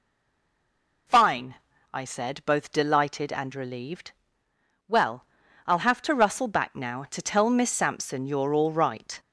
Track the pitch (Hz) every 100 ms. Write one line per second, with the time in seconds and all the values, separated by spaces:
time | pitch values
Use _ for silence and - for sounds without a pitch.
0 | _ _ _ _ _ _ _ _ _ _
1 | _ 240 208 131 127 - _ _ _ 131
2 | 131 - 123 143 - 147 - 156 147 147
3 | 147 - 143 143 135 135 127 123 127 175
4 | - _ _ _ _ _ _ _ _ 220
5 | 131 123 _ _ _ _ - 175 220 247
6 | - 277 202 - 254 170 - 135 123 123
7 | 143 - - 208 220 247 240 - 156 -
8 | - 135 135 143 139 151 156 160 147 110
9 | - - _